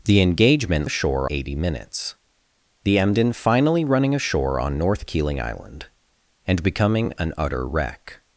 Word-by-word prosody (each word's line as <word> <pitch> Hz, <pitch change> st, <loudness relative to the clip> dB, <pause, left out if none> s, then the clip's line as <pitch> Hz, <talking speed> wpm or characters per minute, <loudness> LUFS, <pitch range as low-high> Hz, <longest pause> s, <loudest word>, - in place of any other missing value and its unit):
The 100 Hz, -2 st, +6 dB
engagement 95 Hz, -, +3 dB
ashore 65 Hz, -1 st, -1 dB
eighty 70 Hz, -1 st, -5 dB
minutes, 80 Hz, -2 st, -5 dB, 0.7 s
the 100 Hz, 0 st, +4 dB
Emden 110 Hz, +5 st, +2 dB
finally 145 Hz, +9 st, +2 dB
running 135 Hz, 0 st, +2 dB
ashore 65 Hz, -, -1 dB
on 70 Hz, +2 st, -3 dB
North 95 Hz, +6 st, -1 dB
Keeling 75 Hz, -4 st, -3 dB
Island, -, -, -9 dB, 0.6 s
and 95 Hz, -2 st, +1 dB
becoming 110 Hz, +4 st, +1 dB
an 80 Hz, -2 st, -3 dB
utter 65 Hz, 0 st, -3 dB
wreck. 65 Hz, -, -6 dB
95 Hz, 135 wpm, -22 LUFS, 70-115 Hz, 0.7 s, The